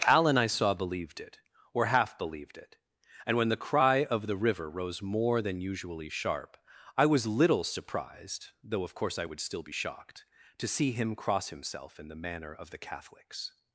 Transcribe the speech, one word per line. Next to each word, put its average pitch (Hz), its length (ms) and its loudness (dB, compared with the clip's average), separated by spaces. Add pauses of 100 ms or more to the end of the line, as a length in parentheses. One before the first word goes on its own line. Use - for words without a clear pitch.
Alan 147 300 8
I 117 100 6
saw 104 260 4
believed 90 460 -4
it, - 220 -16 (320)
or 117 120 2
half 117 320 2
believed 78 400 -6
it; - 200 -18 (460)
and 113 140 0
when 117 120 4
the 113 140 0
cry 135 420 4
of 110 200 0
the 101 100 0
river 95 320 0
rose 87 320 -6
more 110 440 0
than 92 180 -2
usually 90 480 -6
sharp, 73 480 -4 (400)
I 139 80 6
was 139 220 4
little 117 360 4
surprised - 880 -8 (140)
(though, 107 200 -2
of 87 120 -8
course, - 240 -4
I 87 60 -4
would 80 180 -8
still 87 200 -6
be 76 120 -12
shocked) - 520 -8 (340)
to 117 100 -4
see 135 240 0
him 113 260 -2
cross 98 320 -2
himself 69 500 -12
in 78 120 -12
the 80 120 -10
manner 82 320 -8
of 85 180 -14
the - 120 -14
Catholics. - 720 -14 (200)